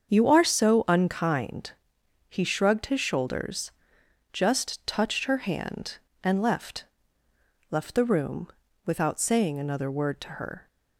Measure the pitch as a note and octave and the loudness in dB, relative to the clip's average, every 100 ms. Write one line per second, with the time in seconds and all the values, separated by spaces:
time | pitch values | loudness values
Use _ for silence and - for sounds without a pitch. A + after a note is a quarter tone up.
0 | _ G#3 A#3 D#4 E4 - G#3+ A3 - F3 | _ 4 6 6 6 4 4 4 4 2
1 | - - E3 C#3+ A2+ - - - _ _ | 2 0 0 0 -2 -10 -14 -20 _ _
2 | _ _ _ - F3 - G3 A3 - C4+ | _ _ _ -4 -2 2 2 2 -2 -4
3 | - C#3+ B2+ - - F#3 - _ _ _ | 0 -2 -2 -4 -6 -8 -10 _ _ _
4 | _ _ _ - F#3+ C4 - - - - | _ _ _ 0 0 0 -4 -8 -6 -2
5 | A3 - - C4+ G#3 D3+ - - - - | 0 -2 -2 -2 -2 -4 -6 -8 -12 -16
6 | _ _ F#3 F#3+ A3+ F#3 - - - _ | _ _ 0 2 0 -2 -6 -16 -16 _
7 | _ _ _ _ _ _ _ D#3 - - | _ _ _ _ _ _ _ -4 0 -2
8 | A#3+ F3 C#3 C#3+ F3 _ _ _ - E3 | 2 0 0 -8 -10 _ _ _ -6 -2
9 | D#3 - - A#3 F#3 C#3+ C#3+ C#3+ C3+ C#3 | -2 -2 0 2 2 -2 -4 -4 -4 -2
10 | D3 C#3+ - D3 - - _ _ _ | -2 -4 -10 -10 -10 -12 _ _ _